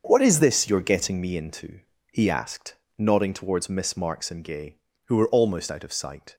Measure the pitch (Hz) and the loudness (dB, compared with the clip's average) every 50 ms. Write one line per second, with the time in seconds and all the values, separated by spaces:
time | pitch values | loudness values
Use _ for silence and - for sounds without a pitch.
0 | - - - 262 262 247 175 147 151 135 - - - - 104 95 90 - 101 90 | 4 4 4 6 6 6 6 6 4 4 4 2 0 2 0 0 4 2 0 0
1 | - - 95 90 90 92 90 82 78 80 - - - 78 - 95 _ _ _ _ | 2 -4 -4 -4 -4 -4 -4 -6 -6 -8 -12 -14 -16 -16 -16 -18 _ _ _ _
2 | _ _ _ - 110 95 80 62 - - - - _ - - _ _ _ _ - | _ _ _ 0 2 2 2 -2 -4 -6 -14 -14 _ -18 -20 _ _ _ _ -2
3 | 107 107 104 101 101 95 95 - 98 95 92 87 - - 95 95 92 - - 92 | 2 4 4 4 2 0 -4 -6 -4 -2 -2 -2 -2 -4 -6 -4 -4 -6 -6 -4
4 | 87 82 80 - - - 85 85 80 85 78 76 76 73 _ _ _ _ _ _ | -4 -4 -4 -6 -8 -10 -10 -12 -10 -10 -10 -10 -10 -14 _ _ _ _ _ _
5 | _ _ 123 110 110 - - 120 117 107 90 85 - - 78 78 - 73 - - | _ _ 2 2 2 4 4 4 4 2 0 -4 -6 -8 -10 -10 -10 -10 -10 -8
6 | - 67 71 73 _ - _ | -8 -10 -12 -16 _ -20 _